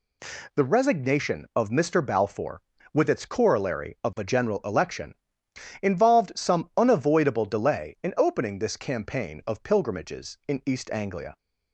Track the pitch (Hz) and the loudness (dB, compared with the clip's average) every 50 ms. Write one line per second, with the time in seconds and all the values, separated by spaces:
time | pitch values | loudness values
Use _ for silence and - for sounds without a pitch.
0 | _ _ _ _ - - - - - - _ - 139 123 185 240 262 285 233 147 | _ _ _ _ -16 -16 -16 -16 -16 -4 _ 0 2 4 2 2 4 2 0 0
1 | 123 127 143 151 - - 101 76 69 - _ 120 113 104 117 147 170 - - 185 | 2 2 2 2 0 -2 -4 -6 -6 -4 _ -2 0 2 0 0 0 2 0 0
2 | 143 117 107 95 101 - - - 87 64 - - _ _ _ _ _ - - 143 | 0 2 2 2 2 2 -2 -8 -8 -8 -10 -12 _ _ _ _ _ -2 0 2
3 | 156 131 123 - - - - - 240 202 139 107 98 92 80 71 73 - - _ | 2 2 2 0 -2 -8 0 2 4 4 4 4 2 -2 -2 -4 -6 -10 -12 _
4 | - 120 98 - 101 92 127 123 123 113 101 95 - 104 101 135 180 175 - - | -6 -6 -4 -4 -4 0 0 0 0 0 -4 -4 -4 -2 0 0 0 0 -4 -12
5 | 80 69 - _ _ _ _ _ _ _ _ - - - - - - 196 196 175 | -12 -12 -14 _ _ _ _ _ _ _ _ -20 -20 -20 -12 -2 0 0 4 6
6 | 220 233 233 233 208 - - - - - 180 165 156 _ _ - 233 254 240 156 | 6 6 6 6 4 2 -8 -4 0 0 0 0 0 _ _ 2 4 4 4 4
7 | 120 143 151 160 156 139 113 117 107 101 113 107 110 143 135 90 76 76 - _ | 4 4 4 4 4 2 2 0 -2 -2 -2 0 2 2 0 0 -6 -10 -12 _
8 | - 180 - - 302 349 349 - 131 104 101 98 110 104 - - - - 135 113 | -8 -4 0 2 2 2 2 -2 -4 -4 -4 -4 -6 -6 -6 -8 -6 -6 -6 -4
9 | 104 - - 135 107 76 76 76 - - 110 - _ - 214 208 170 117 95 87 | -6 -6 -6 -6 -6 -6 -10 -10 -8 -8 -8 -8 _ 0 0 0 0 -2 -6 -8
10 | 76 - - 65 67 - - _ _ - 143 135 _ 139 131 123 - - - 110 | -8 -10 -12 -12 -12 -16 -18 _ _ -6 -6 -4 _ -4 -4 -4 -4 -6 -6 -6
11 | 104 98 90 82 67 73 73 _ _ _ _ _ _ _ | -6 -6 -8 -10 -10 -12 -14 _ _ _ _ _ _ _